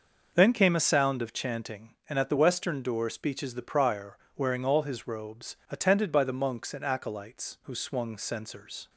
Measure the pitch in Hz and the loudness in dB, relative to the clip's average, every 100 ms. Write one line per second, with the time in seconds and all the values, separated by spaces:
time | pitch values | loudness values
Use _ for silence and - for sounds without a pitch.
0 | _ _ _ - 208 240 190 170 - 147 | _ _ _ 6 6 8 4 4 2 4
1 | 139 135 117 - 131 117 110 104 113 _ | 2 0 -4 -4 -4 -4 -6 -12 -14 _
2 | _ 139 135 139 160 175 175 143 123 113 | _ -2 0 6 6 4 -4 -4 -2 -2
3 | 113 - 147 135 135 120 - 147 131 104 | -2 -2 -4 -4 -6 -8 -2 2 2 0
4 | 101 - _ - 131 123 131 151 143 120 | -8 -18 _ -4 -2 0 2 2 0 -8
5 | - 110 107 113 - - _ - 185 202 | -6 -8 -8 -12 -16 -16 _ -2 2 4
6 | 202 147 131 131 135 120 - 139 143 131 | 4 2 2 0 -2 -2 -8 -6 -4 -2
7 | 120 104 104 - - - - 123 - 131 | -4 -6 -10 -14 -14 -14 -10 -8 -4 -4
8 | 117 110 - 110 110 107 101 - - | -4 -6 -6 -6 -6 -14 -14 -16 -16